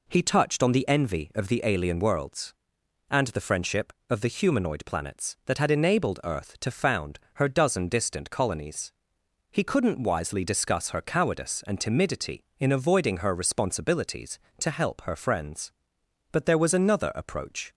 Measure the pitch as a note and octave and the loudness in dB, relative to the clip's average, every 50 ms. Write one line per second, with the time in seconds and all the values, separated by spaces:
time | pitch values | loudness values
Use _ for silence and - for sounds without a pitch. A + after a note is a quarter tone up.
0 | _ _ - F3+ E3+ - - G3+ - - - - C3 B2 B2 C3+ C3+ - C#3+ D3 | _ _ 2 2 2 6 4 4 4 4 2 2 2 4 4 4 4 4 2 2
1 | C#3+ A2+ F#2+ D#2+ D2+ - - G#2+ G2+ F#2+ C3 A#2 - A2 G2+ F2+ F2+ F2+ E2+ E2+ | 2 2 0 -4 -4 -4 -4 -4 0 0 0 0 2 2 2 2 2 0 0 2
2 | G2 A2 F#2+ D#2 C#2 - - - - - _ _ _ _ _ _ _ _ _ _ | 2 2 2 0 -2 -6 -8 -10 -10 -10 _ _ _ _ _ _ _ _ _ _
3 | _ _ C#3 C#3+ C3+ B2 - G#2 - - G#2 F2+ F2 - - G2+ - - - _ | _ _ 0 0 0 0 -2 -4 0 0 0 0 0 0 -2 -2 -4 -4 -12 _
4 | _ _ B2 G#2 - B2 - - - F#3 D3 G#2+ F#2 D#2+ D2+ D2+ - - - D#2+ | _ _ -2 0 0 -2 0 2 2 2 4 2 0 -2 -4 -6 -6 -6 -6 -4
5 | C#2+ C#2 - - - - - _ _ - C3 - D3 D3 D3+ D3 D#3 F3 G#3 A3+ | -4 -6 -10 -8 -10 -10 -10 _ _ -4 0 0 2 2 4 4 4 4 4 2
6 | E3 G#2+ F#2 - - E2+ D#2+ C#2 - - - - - C3+ - - - C#3+ A#2+ F2+ | 2 0 -4 -4 -4 -4 -4 -4 -6 -10 -16 -6 -6 -6 -4 0 0 0 0 0
7 | D2+ D2 D2 - _ _ _ - C#3+ C#3 C3 - D#3 C#3 - F#2+ F2+ F2 A#2 A#2 | -4 -8 -12 -16 _ _ _ 0 0 2 4 2 2 2 2 -2 -2 0 0 0
8 | - - - D2+ D2 - - - C3 A2+ F2 D#2 D2 D2+ D2+ - - - _ _ | -2 -2 -6 -8 -10 -8 -2 -2 0 0 0 -4 -6 -10 -10 -12 -12 -12 _ _
9 | _ _ _ _ _ _ _ _ _ _ - G#3 G3 - - C#4 B3 A#3 D3 - | _ _ _ _ _ _ _ _ _ _ -2 -2 0 2 2 2 2 2 0 2
10 | A#2+ G2+ F2 E2 E2+ - - G2 F#2 F2+ G2+ - - - F2 E2 - - - E2 | 0 0 0 0 0 -2 -2 -2 -2 0 -2 -2 0 0 -2 -2 -2 -4 -6 -6
11 | - - - E3+ F3+ B2 E2 - C#2 - - - - - G2+ F#2 - A2+ A2 D3 | -6 -2 -2 0 0 0 -2 -4 -6 -8 -8 -8 -6 -6 -6 -4 -2 0 2 2
12 | F#3+ F3+ A#2+ - - - C#2 - _ _ _ _ C#3 C3+ C#3 C3+ C3 E3 F#3 G3 | 2 0 0 -6 -6 -10 -10 -12 _ _ _ _ 0 2 2 2 2 4 4 4
13 | C#3+ A#2 F#2+ E2 F#2+ G2+ F2+ E2+ F2+ - - - G#2+ F#2 - - - - F3 D#3 | 4 2 -2 0 0 -2 -2 0 -2 -2 0 0 0 0 -2 -2 -2 0 0 0
14 | G#2 - - B1 A#1 - - - _ _ _ - - D#3+ D3 - D#3+ G#2 - - | -2 -6 -8 -10 -12 -12 -16 -18 _ _ _ -4 -4 -4 -2 0 -2 -2 -2 -6
15 | - - D#2+ - - C3 A2+ E2+ D2+ D2 D#2 - - - _ _ _ _ _ _ | -6 -6 -6 -2 0 0 0 0 -2 -8 -10 -10 -12 -14 _ _ _ _ _ _
16 | _ _ _ _ _ _ - D#3 - - E3 D#3 E3 D#3+ F3 F#3 F#3 G3+ G#3+ - | _ _ _ _ _ _ -4 0 2 4 4 4 4 4 4 4 4 4 4 2
17 | - C#2+ - - - - - C#2+ C2+ - - - - - _ | 0 -4 -4 -6 -10 -6 -6 -8 -8 -6 -10 -12 -12 -10 _